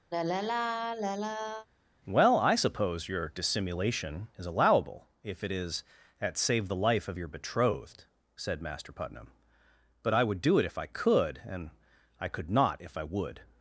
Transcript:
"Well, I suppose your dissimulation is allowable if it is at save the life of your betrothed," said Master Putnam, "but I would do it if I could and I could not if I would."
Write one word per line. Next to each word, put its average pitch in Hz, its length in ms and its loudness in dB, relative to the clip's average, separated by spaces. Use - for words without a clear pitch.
"Well, 180 300 6
I 131 200 4
suppose 87 500 0
your 85 220 -2
dissimulation 90 1080 -2
is 90 80 -10
allowable 104 640 2
if 101 200 -8
it 95 80 -4
is 90 320 -4
at 92 160 -2
save 113 300 0
the 95 80 -2
life 104 320 2
of 90 100 -6
your 87 120 -6
betrothed," 80 800 -2
said 80 260 -4
Master 76 300 -8
Putnam, - 400 -10
"but 110 120 2
I 123 100 6
would 101 180 0
do 175 160 6
it 104 80 4
if - 120 -6
I 78 100 -4
could 117 580 2
and 87 240 -8
I 90 80 -4
could 82 220 -6
not 110 320 2
if 82 160 -10
I 78 60 -4
would." 78 380 -4